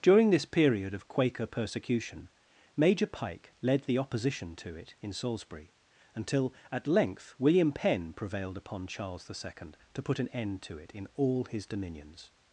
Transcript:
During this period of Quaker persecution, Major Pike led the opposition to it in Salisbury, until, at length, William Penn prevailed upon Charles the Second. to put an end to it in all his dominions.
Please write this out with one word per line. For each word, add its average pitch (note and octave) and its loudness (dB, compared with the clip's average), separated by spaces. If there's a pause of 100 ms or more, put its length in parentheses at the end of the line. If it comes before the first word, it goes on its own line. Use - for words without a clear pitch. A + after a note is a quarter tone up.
During G#3 8
this D#3+ 4
period G#2 2
of - -12
Quaker B2 0
persecution, G#2+ -4 (460)
Major F3+ 4
Pike - -10
led C3 2
the B2 2
opposition A2 -4
to E2+ -12
it F2 -16
in G#2 -10
Salisbury, F#2 -8 (420)
until, C3 -2 (180)
at B2+ -6
length, D3 0
William D#3 6
Penn G#2 0
prevailed F#2+ -6
upon F#2 -8
Charles F#2 -10
the G2 -14
Second. E2+ -14 (180)
to C3+ -6
put C3+ -2
an B2 -2
end G2+ -6
to E2+ -12
it D#2+ -18
in G2 -10
all B2+ 0
his G#2+ -8
dominions. E2+ -10 (220)